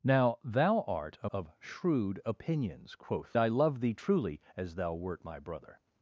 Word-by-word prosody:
"Now 130 Hz, -2 st, +5 dB
thou 150 Hz, -, +4 dB
art -, -, -4 dB
a 105 Hz, -, -3 dB
of 90 Hz, -5 st, -6 dB
shrewd 120 Hz, -, 0 dB
opinions," 115 Hz, -, -3 dB
quoth -, -, -5 dB
I 115 Hz, -1 st, +6 dB
love 135 Hz, +1 st, +3 dB
thee 120 Hz, -2 st, +2 dB
truly 150 Hz, -, 0 dB
as 90 Hz, -2 st, -6 dB
thou 85 Hz, -2 st, -3 dB
wert 90 Hz, -1 st, -7 dB
my 80 Hz, -2 st, -10 dB
brother." 70 Hz, -, -12 dB
115 Hz, 170 wpm, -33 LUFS, 90-135 Hz, -, I